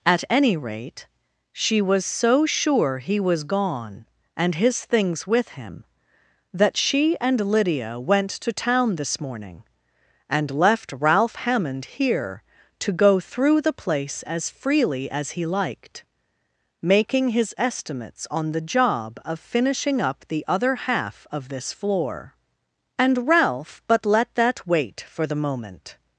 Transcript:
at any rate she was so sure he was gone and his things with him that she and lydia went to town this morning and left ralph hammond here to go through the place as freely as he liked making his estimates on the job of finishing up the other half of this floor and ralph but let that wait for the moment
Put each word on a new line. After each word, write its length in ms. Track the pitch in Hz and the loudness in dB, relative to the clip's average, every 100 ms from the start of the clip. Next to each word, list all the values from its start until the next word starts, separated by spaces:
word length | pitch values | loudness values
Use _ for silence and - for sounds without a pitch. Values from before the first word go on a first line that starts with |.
at 180 | - 180 - | 2 2 2
any 280 | 254 277 165 | 2 4 2
rate 500 | 123 107 120 - - _ _ _ _ | -2 -8 -10 -14 -20 _ _ _ _
she 300 | - - 214 | -6 0 2
was 240 | 190 196 | 4 2
so 400 | - - 233 269 | 0 0 4 4
sure 520 | 311 - 302 269 147 131 | 4 0 2 2 2 -2
he 220 | 135 208 | -2 0
was 240 | 185 165 | 2 0
gone 600 | 147 196 196 131 113 98 - _ _ | 0 -2 0 -4 -8 -14 -18 _ _
and 200 | - 175 | -2 -2
his 280 | 156 233 240 | 2 0 0
things 420 | - 226 190 165 - | 0 0 2 -2 0
with 220 | 233 - | 0 0
him 340 | - 110 85 - _ _ _ _ _ _ | -10 -12 -14 -18 _ _ _ _ _ _
that 220 | 175 196 | 2 2
she 420 | - - 277 311 330 | 2 0 2 0 0
and 200 | 254 254 | 0 0
lydia 600 | 202 214 190 147 113 120 | 2 2 2 0 -4 -6
went 320 | 135 196 196 | 2 2 2
to 200 | - - | -6 -6
town 440 | - - 254 240 | -4 0 2 2
this 260 | 165 143 - | 0 -4 -4
morning 420 | 139 113 101 85 - _ _ _ _ _ _ | -6 -8 -10 -14 -20 _ _ _ _ _ _
and 200 | 147 147 | -2 0
left 440 | 139 185 226 - | 4 4 4 -4
ralph 420 | 123 151 175 226 | 0 2 4 2
hammond 500 | - 240 247 156 135 | -2 -2 -2 -2 -4
here 560 | - - 269 180 104 95 _ _ _ _ | -10 -4 -2 0 -4 -10 _ _ _ _
to 120 | - | -4
go 280 | 170 202 190 | 4 6 4
through 420 | - - 277 311 | -2 0 2 4
the 120 | 311 | 0
place 500 | - - 143 139 - | -4 -4 -4 -4 -10
as 260 | - 165 - | -8 -6 -6
freely 600 | - 269 302 220 131 135 | -6 0 2 0 -2 -4
as 220 | 147 143 | -6 -6
he 140 | 175 | -6
liked 580 | 165 190 160 - - - _ _ _ _ _ _ _ _ | -4 -2 -4 -6 -16 -20 _ _ _ _ _ _ _ _
making 480 | 165 202 214 262 262 | 2 2 4 0 0
his 240 | 226 220 - | 0 -2 -2
estimates 680 | 240 - - 131 110 - - | -4 -4 -8 -8 -8 -12 -6
on 220 | 156 156 | -4 -2
the 80 | 160 | -4
job 580 | 160 247 247 131 110 117 | -2 0 2 0 -6 -12
of 160 | - 165 | -10 -10
finishing 640 | - 233 262 269 294 269 | -4 -2 0 -2 -2 0
up 240 | 143 - - | -2 -4 -6
the 160 | 156 - | -6 -2
other 260 | 185 247 | 0 0
half 520 | 254 - 214 104 - - | -2 -2 -2 -4 -10 -10
of 180 | 151 127 | -10 -8
this 220 | 135 - | -8 -8
floor 680 | - 202 196 131 82 - _ _ _ _ _ _ - | -6 -2 0 -2 -6 -12 _ _ _ _ _ _ 0
and 300 | 262 247 240 | 2 2 4
ralph 540 | 339 214 127 151 - - | 4 4 0 -8 -18 0
but 200 | 226 208 | 2 4
let 280 | 214 247 - | 2 2 2
that 300 | 233 - 175 | 2 0 0
wait 360 | 170 117 - | 0 0 -8
for 240 | - - 151 | -14 -4 -2
the 100 | 151 | 0
moment 640 | 147 127 110 90 - - _ | 0 -2 -6 -12 -18 -20 _